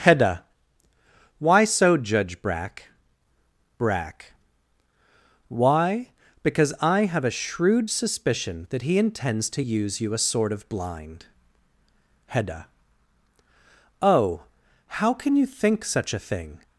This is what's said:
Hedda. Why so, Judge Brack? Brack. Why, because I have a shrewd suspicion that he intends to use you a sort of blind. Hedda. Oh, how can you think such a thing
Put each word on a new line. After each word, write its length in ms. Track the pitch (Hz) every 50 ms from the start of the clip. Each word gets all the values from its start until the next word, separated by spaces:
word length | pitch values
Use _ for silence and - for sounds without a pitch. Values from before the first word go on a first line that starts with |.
Hedda. 440 | - 180 165 139 117 95 87 85 _ _ _ _ _ _ _ _ _ _ _ _ _ _ _ _ _ _ _
Why 260 | _ 151 156 180 208 220
so, 320 | 214 - - 196 180 175
Judge 460 | 156 120 101 107 107 98 87 87 _
Brack? 460 | - 104 85 82 90 104 _ - - - _ _ _ _ _ _ _ _ _ _ _ _ _ _ _ _ _
Brack. 560 | _ 120 110 98 87 82 80 - _ - - _ _ _ _ _ _ _ _ _ _ _ _ _ _ _ _ _ _ _ _ _ _ _
Why, 600 | _ 120 117 120 131 147 160 170 180 202 233 247 _ _ _ _ _ _ _
because 320 | - 156 - - 151 139 - -
I 240 | 151 160 185 202 220
have 180 | 185 165 165 131
a 60 | 120
shrewd 640 | - - - - - - 170 185 220 240 226 214
suspicion 800 | - - 240 220 - - _ 139 117 - - 104 87 82 85 -
that 140 | - 127
he 140 | 123 147 180
intends 520 | 196 214 220 214 - 131 139 110 110 107 -
to 120 | - 151
use 400 | 135 120 110 107 104 101 95 -
you 140 | 113 104
a 60 | 110 113
sort 340 | - - - 120 110 104
of 180 | 107 98 - _
blind. 580 | 113 95 90 90 85 80 78 78 80 80 - _ _ _ _ _ _ _ _ _ _ _ _ _ _ _ _ _ _ _ _
Hedda. 400 | _ - 127 104 90 80 82 - _ _ _ _ _ _ _ _ _ _ _ _ _ _ _ _ _ _ _ _ _ _ _ _ _ _ _
Oh, 400 | - 202 185 139 107 92 85 80 - _ _ _ _ _ _ _ _ _ - -
how 140 | 214 226
can 240 | 254 - - 294 285
you 100 | 285 269
think 380 | 262 - - - 214 220 214 -
such 280 | - - 131 - -
a 60 | - 104
thing 400 | - - - 90 80 78 76 - _ _ _